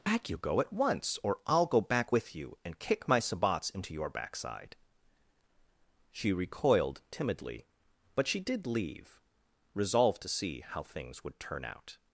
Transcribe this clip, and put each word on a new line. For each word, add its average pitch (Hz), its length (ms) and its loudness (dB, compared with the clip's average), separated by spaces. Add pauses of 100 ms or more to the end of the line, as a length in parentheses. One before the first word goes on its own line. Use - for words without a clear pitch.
Back 220 260 -2
you 82 80 -2
go 76 220 2
at - 140 -2
once, - 500 0
or 101 240 2
I'll 165 180 6
go 120 160 6
back 120 340 2
with - 240 2
you 71 300 -10
and 85 160 -10
kick - 300 -2
my 127 100 6
sabots 95 500 0
into - 240 -8
your 76 160 -4
backside." 57 680 -10 (1400)
She 101 220 0
recoiled 90 680 2 (100)
timidly 64 560 -6 (480)
but - 120 2
she 202 120 -2
did 214 260 -4
leave, 113 560 -4 (520)
resolved 104 480 4
to - 80 -10
see 73 320 -4
how 76 220 -8
things 64 400 -12
would - 160 -8
turn 71 260 -8
out. - 320 -12 (160)